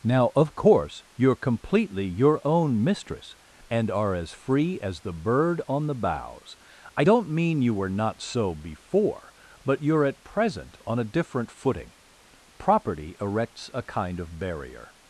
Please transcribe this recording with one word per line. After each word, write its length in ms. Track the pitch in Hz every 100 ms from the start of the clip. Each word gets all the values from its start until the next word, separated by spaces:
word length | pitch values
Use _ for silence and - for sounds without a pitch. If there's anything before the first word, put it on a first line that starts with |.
"Now, 280 | 110 127 120
of 200 | 135 156
course, 500 | - - 165 73 - - -
you're 200 | 127 120
completely 680 | 135 117 - 202 220 95 98
your 340 | 90 139 156 139
own 360 | 165 156 113
mistress 540 | 135 202 - 76 - - - - -
and 220 | 117 110
are 240 | 98 104
as 180 | 90 80
free 480 | - - 139 165 185
as 200 | 101 85
the 120 | 101
bird 500 | 82 90 127 165 170 -
on 180 | 139 151
the 80 |
boughs. 640 | 131 95 76 58 58 - - - - - -
I 80 |
don't 300 | 147 240 175
mean 320 | 156 170 156
you 120 | 120
were 160 | 101 95
not 300 | 98 110 -
so 340 | - 120 101
before, 760 | 78 78 76 - 190 208 - - - - -
but 180 | 131 135
you're 220 | 147 156
at 200 | 139 -
present 540 | - - 226 104 65 - -
on 120 | 117
a 60 |
different 460 | 110 156 165 127 117
footing 420 | - 135 - 65 - - - - - - -
property 580 | - 208 - 80 76 -
erects 500 | 101 104 117 - -
a 80 | 131
kind 380 | - - 92 90
of 180 | 82 82
barrier. 560 | 95 80 65 60 58 -